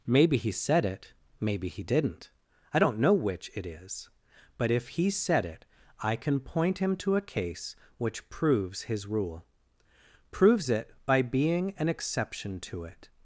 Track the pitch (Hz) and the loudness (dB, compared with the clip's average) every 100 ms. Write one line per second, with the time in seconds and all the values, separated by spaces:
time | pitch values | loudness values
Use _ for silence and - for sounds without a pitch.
0 | - 127 165 131 107 - - 165 101 98 | 4 4 6 4 0 -4 2 2 2 -4
1 | - _ _ - 107 101 90 - 87 135 | -12 _ _ -6 -4 -2 -4 -8 0 0
2 | 143 - - _ _ _ _ 151 160 107 | 0 -6 -20 _ _ _ _ 2 2 2
3 | 143 202 104 90 - - 90 80 92 - | 2 4 0 -4 -8 -8 -8 -12 -14 -14
4 | - _ _ - - - 117 120 - - | -16 _ _ -20 -20 -4 0 0 0 0
5 | 190 196 - 151 87 78 - _ - - | 0 0 0 0 0 -10 -20 _ -20 -4
6 | 107 113 - 139 135 160 170 185 190 190 | -2 -2 0 -2 -2 -2 0 0 -2 0
7 | 196 196 196 - 87 90 - - - _ | 0 -2 -2 -4 -4 -6 -12 -14 -20 _
8 | 113 - _ - 160 117 92 95 - 110 | -4 -4 _ -2 2 2 0 -8 -6 -6
9 | 101 107 92 82 - _ _ _ _ _ | -2 -2 -2 -6 -16 _ _ _ _ _
10 | - _ _ - 190 233 127 110 - - | -20 _ _ 6 6 6 2 0 -2 -10
11 | - 135 123 131 156 170 190 - 160 165 | 2 2 4 2 2 2 -2 -2 -2 -2
12 | - - 110 - 101 92 - 90 82 - | -4 -4 -4 -6 -8 -8 -8 -8 -8 -14
13 | - _ | -20 _